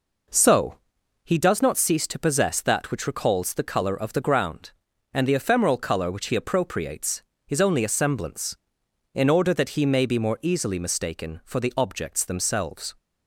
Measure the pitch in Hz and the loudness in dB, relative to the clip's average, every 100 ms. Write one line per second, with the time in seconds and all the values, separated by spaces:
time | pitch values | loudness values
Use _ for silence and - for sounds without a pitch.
0 | _ _ _ - - 139 65 - _ _ | _ _ _ 4 6 6 2 -10 _ _
1 | _ _ - 170 180 202 262 - - 156 | _ _ -2 2 4 4 2 2 0 0
2 | - - 160 135 95 - - 110 - 123 | -2 -2 0 2 0 0 0 0 -2 -6
3 | - - 123 95 90 - 139 113 95 98 | -6 -2 0 0 -2 -4 -2 -2 -2 -2
4 | 110 - 147 135 90 71 - _ _ _ | -4 -2 0 0 0 -8 -20 _ _ _
5 | _ 135 131 139 - 240 196 127 - 98 | _ -2 2 2 2 2 4 2 0 0
6 | 90 95 - 107 - 190 175 - 73 76 | 0 -4 -2 -4 0 -2 -2 -4 -6 -6
7 | - - _ _ _ 143 196 151 107 - | -6 -8 _ _ _ 0 2 2 0 0
8 | 147 139 82 - - - _ _ _ _ | 0 -2 -6 -6 -10 -10 _ _ _ _
9 | _ - 135 165 180 160 139 - 143 135 | _ 0 4 4 2 0 -2 0 2 2
10 | 131 120 110 110 170 180 113 92 87 - | 2 0 0 -2 -2 -2 -2 -2 -4 -4
11 | 85 80 80 80 - 127 123 - 113 - | -4 -6 -10 -12 -8 -4 -2 -2 -4 -4
12 | 82 - - 90 - 113 80 - - - | -6 -6 -4 -4 -2 -2 -4 -8 -14 -14
13 | _ _ | _ _